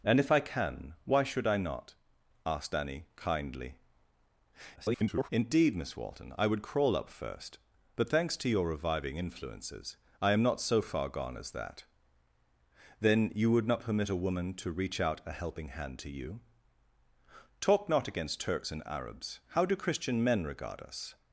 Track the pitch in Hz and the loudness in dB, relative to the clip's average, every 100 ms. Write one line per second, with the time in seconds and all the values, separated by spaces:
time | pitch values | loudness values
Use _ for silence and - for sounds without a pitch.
0 | 98 127 139 147 - 139 85 64 69 - | 6 6 6 4 4 -2 -2 -2 -12 -12
1 | - 139 131 - 110 104 87 62 - - | 2 4 4 0 2 2 2 -4 -8 -20
2 | _ _ _ _ 82 76 - 80 71 67 | _ _ _ _ -2 -2 0 -2 -2 -6
3 | 78 - 90 78 73 64 64 - _ _ | -12 -6 0 0 0 -6 -10 -12 _ _
4 | _ _ _ _ _ - - - - - | _ _ _ _ _ -20 -20 -6 -4 0
5 | 107 - - 123 110 156 160 95 69 - | 0 0 0 0 2 4 4 2 -6 -8
6 | 53 - 62 - 107 104 - 143 139 82 | -10 -10 -12 0 2 0 -2 2 2 2
7 | - - 57 50 - - _ _ _ - | -4 -10 -10 -10 -14 -18 _ _ _ -4
8 | 117 156 170 - 127 104 85 78 82 80 | 2 2 0 -2 2 2 2 -2 -2 -2
9 | 69 73 90 - 65 52 - 50 - - | -2 -4 -6 -6 -10 -10 -12 -12 -14 -16
10 | _ _ 101 104 120 - - 113 - 78 | _ _ 4 6 4 2 2 2 2 -2
11 | 69 71 62 60 50 62 50 - - _ | -2 -4 -6 -8 -8 -8 -8 -12 -20 _
12 | _ _ _ _ _ _ _ _ - - | _ _ _ _ _ _ _ _ -20 2
13 | 107 110 107 107 113 117 110 120 113 107 | 4 6 4 2 4 4 4 0 0 0
14 | 101 92 92 90 90 92 90 85 95 - | 2 0 0 0 -2 -4 -4 -2 -2 0
15 | 82 78 - 78 85 - 76 82 71 64 | -2 -2 -8 -6 -6 -6 -10 -8 -8 -8
16 | 73 69 64 110 - _ _ _ _ _ | -10 -8 -8 -10 -16 _ _ _ _ _
17 | _ _ _ - - _ - 202 202 151 | _ _ _ -20 -20 _ 4 4 4 0
18 | - - 76 - - 85 - 78 - 73 | 2 -4 -6 -6 -2 -2 -2 -8 -6 -6
19 | 60 53 - - _ 165 180 196 - 147 | -6 -12 -14 -16 _ 0 0 0 -2 -4
20 | - 117 120 113 76 69 55 50 - - | -2 0 2 2 -2 -6 -10 -10 -12 -12
21 | - - _ | -14 -16 _